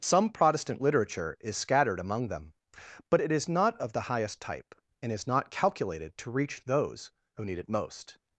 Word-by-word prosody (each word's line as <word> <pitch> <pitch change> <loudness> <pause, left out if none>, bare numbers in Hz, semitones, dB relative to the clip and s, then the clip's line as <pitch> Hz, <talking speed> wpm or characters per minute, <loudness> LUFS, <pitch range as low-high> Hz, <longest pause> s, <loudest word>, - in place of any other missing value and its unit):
Some 190 +5 +5
Protestant 155 -6 +3
literature 140 -8 +1
is 105 -3 -5
scattered 135 -8 +3
among 105 +7 -3
them 80 -6 -9 0.6
but 170 - +6
it - - 0
is 155 +1 +1
not 205 +7 +3
of 110 - -4
the - - -2
highest 110 -5 -3
type, - - -9 0.3
and 115 - -4
is 105 -3 -5
not - - +1
calculated 80 0 -1
to 120 - -9
reach 140 +3 -2
those - - -1 0.2
who 110 - -8
need 95 -3 -5
it 90 - -9
most. - - -5
120 Hz, 185 wpm, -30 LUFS, 100-155 Hz, 0.6 s, but